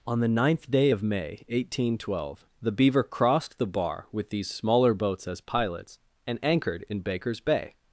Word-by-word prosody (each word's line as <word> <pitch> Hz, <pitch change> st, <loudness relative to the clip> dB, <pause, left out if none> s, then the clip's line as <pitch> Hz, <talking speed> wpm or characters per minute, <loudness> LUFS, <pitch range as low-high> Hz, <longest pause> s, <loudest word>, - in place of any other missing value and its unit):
On 120 Hz, 0 st, 0 dB
the 120 Hz, -, +3 dB
ninth 130 Hz, +8 st, +2 dB
day 140 Hz, 0 st, +6 dB
of 110 Hz, -4 st, +1 dB
May, 105 Hz, -1 st, -3 dB
eighteen 120 Hz, -1 st, -1 dB
twelve, 70 Hz, -8 st, -6 dB, 0.2 s
the 115 Hz, -, 0 dB
Beaver 135 Hz, +4 st, +5 dB
crossed -, -, +1 dB
the -, -, 0 dB
bar -, -, -4 dB
with 105 Hz, -1 st, -5 dB
these 100 Hz, -2 st, -4 dB
smaller 115 Hz, +2 st, +4 dB
boats 95 Hz, -3 st, -3 dB
as 90 Hz, -1 st, -7 dB
pilots, 110 Hz, -8 st, -3 dB, 0.3 s
and 120 Hz, -1 st, -4 dB
anchored 160 Hz, +3 st, 0 dB
in 105 Hz, -2 st, -4 dB
Baker's 105 Hz, +4 st, -4 dB
Bay. -, -, 0 dB
115 Hz, 180 wpm, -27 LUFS, 100-125 Hz, 0.3 s, day